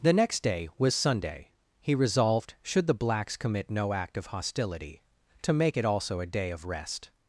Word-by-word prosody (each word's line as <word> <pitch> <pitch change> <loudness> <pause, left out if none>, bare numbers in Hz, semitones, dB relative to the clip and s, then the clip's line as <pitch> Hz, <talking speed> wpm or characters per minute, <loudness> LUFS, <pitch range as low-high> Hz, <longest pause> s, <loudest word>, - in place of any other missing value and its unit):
The 165 +1 +8
next 225 +4 +4
day 85 -2 -1
was 130 -1 +5
Sunday. 125 - 0 0.3
He 150 - +1
resolved, 115 -4 +3
should 185 -3 +2
the 155 - +5
blacks 115 -3 -1
commit 105 -5 -3
no 105 -1 -1
act 95 -2 -4
of - - -6
hostility, - - -5 0.4
to 165 - +3
make 155 -1 +3
it 120 - +1
also 100 -4 0
a - - -4
day 90 0 -3
of 85 -1 -9
rest. 80 -6 -6
110 Hz, 190 wpm, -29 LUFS, 90-135 Hz, 0.4 s, The